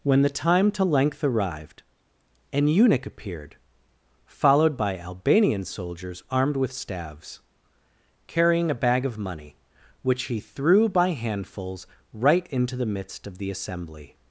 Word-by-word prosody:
When 140 -1 +4
the 140 - +2
time 175 +8 +3
to 200 -1 -1
length 150 -3 +1
arrived, 95 - -2 0.7
an 145 +1 +2
eunuch 155 - +5
appeared, 85 -8 -10 0.7
followed 150 +2 +3
by 100 -5 -2
Albanian 95 - +2
soldiers 90 -1 -8
armed 135 +2 +1
with 130 -1 -1
staves, 85 - -9 0.8
carrying 170 -1 +2
a - - -1
bag 125 +2 +1
of 120 -5 -4
money, 80 -8 -8 0.4
which 130 0 0
he 120 -3 -4
threw 180 - +3
by 180 -1 +2
handfuls 100 - -6 0.3
right 150 +11 +3
into 125 -2 -1
the 125 -2 -2
midst 100 -1 -7
of 95 -2 -12
the 100 0 -5
assembly. 85 -6 -9
125 Hz, 140 wpm, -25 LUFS, 95-145 Hz, 0.8 s, eunuch